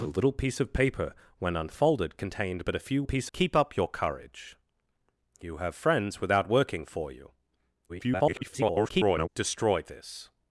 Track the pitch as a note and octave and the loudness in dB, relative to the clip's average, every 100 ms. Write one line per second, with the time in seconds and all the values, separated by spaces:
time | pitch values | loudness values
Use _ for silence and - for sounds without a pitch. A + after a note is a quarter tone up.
0 | D2+ D2 C3 - C3+ - C3+ - C3+ - | -2 0 0 0 -4 -2 -4 2 0 0
1 | D2+ - - _ F2+ E2 D#2+ - D3 C#3 | -6 -8 -20 _ -2 -2 -4 2 2 4
2 | E2 - G2 - F#2+ F2+ - F2+ - C3+ | -2 -4 -8 -4 -4 -2 -4 -4 -2 -2
3 | C#3 C3+ - - - D#3 C#3+ - F2 - | 0 -4 -4 0 2 4 2 0 -2 0
4 | E2+ C2+ B1 - - - _ _ _ _ | -2 -4 -12 -20 -20 -20 _ _ _ _
5 | _ _ _ _ F2 D2+ F2 - D#3 D#3 | _ _ _ _ -10 -4 -6 0 2 2
6 | G2+ - F#2+ G2 F#2 B2 C#3 F2+ D2+ F2+ | 0 -4 4 4 6 2 2 -4 -6 -6
7 | D2 C2 C#2 _ _ _ _ _ _ F2+ | -6 -10 -18 _ _ _ _ _ _ -6
8 | B2 B2+ D3 - - - A2+ G2+ A2 F#3 | -2 2 2 0 -8 0 2 2 2 4
9 | G#2 E2 D#2+ - G2+ - A2 F2+ - A#1 | 4 4 0 -2 -4 0 2 2 0 -16
10 | - - - _ _ | -14 -16 -18 _ _